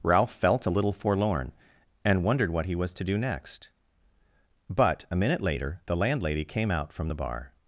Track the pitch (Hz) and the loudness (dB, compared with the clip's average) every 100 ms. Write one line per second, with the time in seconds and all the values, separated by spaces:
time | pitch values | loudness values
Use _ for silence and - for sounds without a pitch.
0 | 85 87 113 - 92 123 95 92 101 98 | 4 4 2 2 2 2 2 2 0 0
1 | 107 98 107 82 65 - - _ _ _ | 0 2 0 -2 -4 -12 -20 _ _ _
2 | 101 95 90 135 95 82 87 87 90 - | 2 2 2 2 0 0 -2 -2 -4 -4
3 | 92 101 131 85 - - - _ _ _ | -2 -2 -2 -6 -8 -14 -18 _ _ _
4 | _ _ _ _ _ _ - 98 110 76 | _ _ _ _ _ _ -6 2 2 2
5 | - 90 107 165 95 69 69 90 - 87 | -2 0 2 0 0 -2 -4 -6 -4 0
6 | 107 143 82 78 78 107 110 85 71 - | 0 0 0 -2 -4 -4 -2 -2 -4 -6
7 | 80 73 64 58 64 _ | -4 -4 -4 -6 -12 _